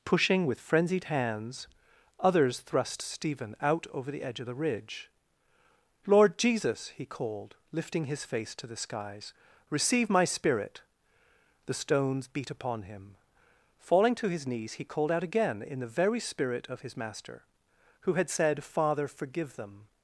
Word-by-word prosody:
Pushing 185 Hz, 0 st, +5 dB
with -, -, -1 dB
frenzied 175 Hz, +3 st, +2 dB
hands, 120 Hz, -4 st, -3 dB, 0.5 s
others 165 Hz, -10 st, +5 dB
thrust -, -, -1 dB
Stephen 130 Hz, -8 st, -5 dB
out 150 Hz, +3 st, +2 dB
over 140 Hz, 0 st, -6 dB
the -, -, -7 dB
edge 125 Hz, -3 st, -6 dB
of 130 Hz, -, -8 dB
the 125 Hz, 0 st, -8 dB
ridge." 150 Hz, -6 st, -4 dB, 1.0 s
Lord 205 Hz, +1 st, +8 dB
Jesus," 235 Hz, -3 st, +2 dB
he 140 Hz, -, -11 dB
called, 105 Hz, -4 st, -7 dB, 0.2 s
lifting 165 Hz, +1 st, -3 dB
his 145 Hz, 0 st, -5 dB
face 110 Hz, -, -5 dB
to 135 Hz, -, -11 dB
the 115 Hz, -, -12 dB
skies," 105 Hz, -2 st, -8 dB, 0.4 s
receive 230 Hz, -, +4 dB
my 185 Hz, -3 st, +6 dB
spirit." -, -, 0 dB, 0.8 s
The -, -, -3 dB
stones 135 Hz, -2 st, 0 dB
beat 135 Hz, -1 st, -6 dB
upon 120 Hz, -5 st, -5 dB
him. 100 Hz, 0 st, -16 dB, 0.6 s
Falling 205 Hz, +8 st, +5 dB
to 215 Hz, -, -1 dB
his 175 Hz, -6 st, -4 dB
knees, 115 Hz, -3 st, -5 dB
he -, -, -8 dB
called 150 Hz, +1 st, -1 dB
out 170 Hz, +2 st, +1 dB
again, 185 Hz, -, 0 dB
in 135 Hz, +1 st, -8 dB
the 125 Hz, -, -5 dB
very 190 Hz, -, +2 dB
spirit 125 Hz, -, -3 dB
of 125 Hz, 0 st, -9 dB
his 130 Hz, -4 st, -12 dB
Master, 110 Hz, -3 st, -10 dB, 0.6 s
Who 185 Hz, -, +1 dB
had 180 Hz, -5 st, +1 dB
said," 150 Hz, -3 st, +2 dB
Father, 150 Hz, -2 st, +2 dB
forgive 145 Hz, 0 st, -7 dB
them!" 100 Hz, +1 st, -14 dB
145 Hz, 160 wpm, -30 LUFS, 120-170 Hz, 1.0 s, Lord